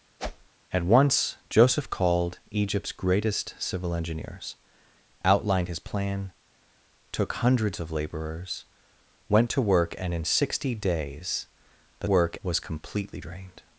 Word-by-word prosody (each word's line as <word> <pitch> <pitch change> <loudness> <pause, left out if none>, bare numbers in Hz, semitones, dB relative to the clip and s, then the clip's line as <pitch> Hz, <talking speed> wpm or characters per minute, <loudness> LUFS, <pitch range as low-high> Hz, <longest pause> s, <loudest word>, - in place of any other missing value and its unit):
At 90 -2 0
once 130 +8 +5
Joseph 125 +5 +5
called 85 -1 0
Egypt's 105 -1 -1
greatest 100 +3 0
civil 90 -2 -3
engineers, 80 -2 -6 0.7
outlined 95 -2 +3
his 85 -1 -4
plan, 100 -1 -4 0.8
took - - -1
hundreds 115 -7 +2
of 80 -1 -6
laborers, 80 +3 -5 0.6
went 110 +3 +5
to 135 - +2
work 90 -5 +3
and 90 -2 -4
in 85 -1 -3
sixty 130 - +1
days 85 -5 -3 0.5
the - - -3
work 90 -4 +3
was 90 -3 +1
completely 95 +6 -7
drained. 90 +1 -13
95 Hz, 120 wpm, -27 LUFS, 85-105 Hz, 0.8 s, once